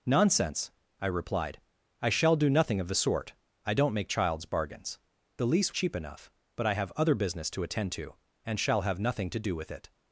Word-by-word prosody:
"Nonsense," 135 - +4 0.3
I - - -4
replied, 90 -3 -3 0.4
"I - - +2
shall 160 0 +5
do 150 -2 +3
nothing 140 -8 +4
of 90 - -3
the 95 - -3
sort, - - +2 0.3
I - - +1
don't 145 -2 +3
make 105 -3 -2
child's 80 -1 0
bargains. - - -4 0.4
The 120 - 0
lease 175 +10 +3
cheap 180 -2 -1
enough, 75 -4 -10 0.2
but 120 - -1
I 105 - +3
have 100 -2 -3
other 155 -1 +4
business 90 -7 -2
to 90 - -3
attend 100 +1 -3
to, - - -7 0.3
and 110 -2 -2
shall 105 -3 +2
have 95 -1 -2
nothing 105 -5 -1
to 115 - -3
do 95 -6 -2
with 80 - -8
it." - - -13
105 Hz, 210 wpm, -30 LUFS, 90-140 Hz, 0.4 s, shall